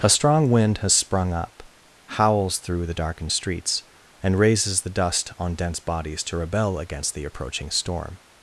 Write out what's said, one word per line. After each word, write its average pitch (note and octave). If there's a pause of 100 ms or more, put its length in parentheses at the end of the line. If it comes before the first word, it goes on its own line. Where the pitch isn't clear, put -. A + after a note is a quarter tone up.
A G#2+
strong D3
wind A2
has G2
sprung F#2
up, E2+ (560)
howls G#2
through F2
the E2
darkened E2
streets, - (400)
and F#2+
raises G#2
the F#2
dust F2+
on F2
dense E2+
bodies D#2+
to -
rebel F#2
against D2
the D2
approaching -
storm. F2 (240)